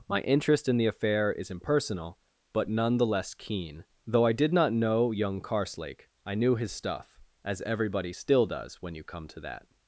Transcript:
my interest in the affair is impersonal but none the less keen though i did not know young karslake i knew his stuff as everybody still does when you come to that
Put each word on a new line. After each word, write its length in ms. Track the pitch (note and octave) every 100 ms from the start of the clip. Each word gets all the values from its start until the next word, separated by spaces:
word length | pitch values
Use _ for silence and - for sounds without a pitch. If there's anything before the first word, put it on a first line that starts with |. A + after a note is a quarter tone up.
| -
my 140 | G3+
interest 460 | - C#3+ D3 D3 -
in 100 | A#2+
the 100 | A2+
affair 440 | - G#2+ G#2+ G#2
is 200 | - F#2+
impersonal 640 | F2+ - D3 - F#2 E2 - _ _ _
but 160 | A2 F#2+
none 280 | A2 A#2 B2
the 80 |
less 280 | A#2 G2+ -
keen 520 | - - G#2 E2 D2 - _
though 200 | - A#2
i 80 | A#2
did 200 | A#2 D3+
not 200 | F3 C#3+
know 380 | A2+ A2+ A2+ A#2+
young 300 | G#2 G#2 G2
karslake 680 | - A2 F#2+ - D#2 C#2 _ _
i 100 | -
knew 200 | G2+ B2
his 160 | A#2 A2+
stuff 480 | - G2+ E2 - - - _
as 180 | G2 G2
everybody 500 | - A2 G#2+ G2 F2+
still 360 | F2+ - C3+ G#2
does 300 | D2 A#1 -
when 140 | F2
you 80 | D#2+
come 240 | - F2 D2+
to 120 | -
that 220 | D2+ A1 _ _